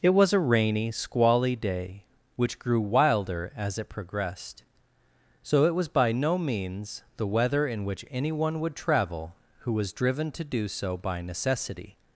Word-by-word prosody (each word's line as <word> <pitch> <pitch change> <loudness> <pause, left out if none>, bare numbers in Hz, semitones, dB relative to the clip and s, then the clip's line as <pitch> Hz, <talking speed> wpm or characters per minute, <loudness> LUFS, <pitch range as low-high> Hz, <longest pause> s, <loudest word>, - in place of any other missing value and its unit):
It 180 - +6
was 195 +1 +6
a 200 - +6
rainy, 115 - +2
squally 120 +2 +3
day, 95 -2 -5 0.3
which 120 -1 -1
grew 120 -2 +1
wilder 100 - +2
as 100 -2 -4
it 110 - -5
progressed, 100 -2 -7 0.8
so 145 0 +4
it 165 0 +2
was 180 -1 0
by 130 -6 +3
no 150 +9 +1
means 105 - -4
the 110 - -2
weather 125 +8 +2
in 110 -6 -4
which 100 -1 -5
anyone 155 +4 -1
would 160 -1 -3
travel 85 - -1 0.2
who 120 - -3
was 105 -3 -2
driven 130 +7 -1
to 165 - -6
do 120 -8 -3
so 90 -1 -4
by 90 -1 -4
necessity. 90 +9 -4
115 Hz, 165 wpm, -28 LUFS, 100-145 Hz, 0.8 s, It